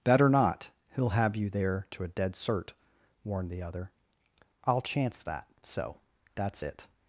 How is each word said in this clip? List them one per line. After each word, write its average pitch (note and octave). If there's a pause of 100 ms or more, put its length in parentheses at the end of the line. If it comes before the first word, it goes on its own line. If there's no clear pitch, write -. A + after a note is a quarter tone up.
"Better C3
not. C3 (240)
He'll B2+
have G#2+
you G#2
there F#2+
to -
a F2+
dead F#2+
cert," - (500)
warned F#2
the F2+
other. F2+ (720)
"I'll B2
chance -
that. D#2 (140)
So. - (340)
That's G2+
it." - (200)